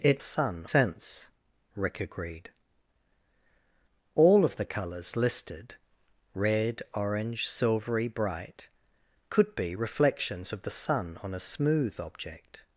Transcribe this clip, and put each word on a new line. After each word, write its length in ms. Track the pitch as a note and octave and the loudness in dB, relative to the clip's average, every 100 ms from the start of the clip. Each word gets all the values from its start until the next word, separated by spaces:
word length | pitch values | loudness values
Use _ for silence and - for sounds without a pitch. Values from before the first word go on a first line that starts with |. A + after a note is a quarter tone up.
"It 200 | D3 C#3 | 4 4
sun 480 | - - C3 E2+ | 0 0 0 -2
sense," 600 | E2+ D3 A2+ - - - - _ _ _ _ | 2 4 4 0 -12 -12 -16 _ _ _ _
Rick 280 | G2+ F#2+ - | -4 -4 -2
agreed. 480 | F#2+ - E2+ E2 - _ _ _ _ _ _ _ _ _ _ _ _ _ _ _ _ | -8 -6 -8 -10 -18 _ _ _ _ _ _ _ _ _ _ _ _ _ _ _ _
"All 300 | - E3 G3+ | 6 8 8
of 140 | D#3+ - | 4 0
the 80 | |
colors 500 | G#2 - F2+ F2 F2 | -6 -4 -6 -6 -4
listed 600 | A#2 A#2+ - - D#2 B2 - _ _ _ _ _ | 0 0 0 -4 -12 -14 -20 _ _ _ _ _
red, 500 | F#2+ G#2 G#2+ A2+ A2+ - | -2 0 2 0 -4 -8
orange, 540 | G#2 G2+ G#2 A2+ A#2 - | -4 -2 -2 -4 -4 -2
silvery, 640 | - A#2 A2 A2+ A2+ A2+ | 0 2 2 0 -2 -2
bright 580 | A2+ G#2 E2 G2 - - _ _ _ _ _ _ | -2 -2 -4 -10 -16 -20 _ _ _ _ _ _
could 260 | - G#3 | 4 4
be 180 | - F2 | 2 -4
reflections 800 | F#2 A2+ - C#3+ - - F2+ F2+ | -2 -6 2 2 2 -6 -6 -6
of 120 | G2 | -6
the 80 | - | -2
sun 480 | - - C#3 E2+ E2 | -2 0 0 -2 -8
on 120 | G2 | -6
a 60 | F#2 | -4
smooth 600 | - - D3 D#3 A#2+ - | -6 0 2 2 0 -4
object." 600 | E2+ - D#2+ D#2 _ - _ | -10 -10 -12 -12 _ -20 _